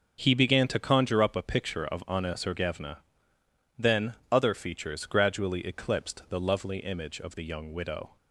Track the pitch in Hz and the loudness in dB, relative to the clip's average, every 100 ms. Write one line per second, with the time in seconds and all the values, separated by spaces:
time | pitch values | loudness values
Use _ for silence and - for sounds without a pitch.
0 | _ - 139 127 127 135 127 - - 135 | _ 0 2 4 6 6 4 -2 2 2
1 | 127 110 107 101 - 127 - - 78 90 | 4 4 4 2 -2 -2 -2 -6 -6 -6
2 | 90 92 90 85 98 87 90 82 73 76 | -4 -2 -2 -4 -6 -2 -2 -2 -10 -12
3 | _ _ _ _ _ _ _ - 117 107 | _ _ _ _ _ _ _ 0 2 2
4 | 110 - _ 127 127 98 90 82 80 76 | 0 -8 _ 4 4 0 -6 -8 -8 -8
5 | - 107 101 95 95 90 87 - - 101 | 0 4 4 2 -2 -2 -4 -8 -2 -2
6 | - - - 90 92 95 98 95 95 90 | -2 -14 -6 -2 0 0 -2 -6 -6 -6
7 | 78 - 90 - 80 80 78 82 78 78 | -8 -10 -10 -8 -8 -8 -8 -8 -6 -6
8 | - _ _ | -10 _ _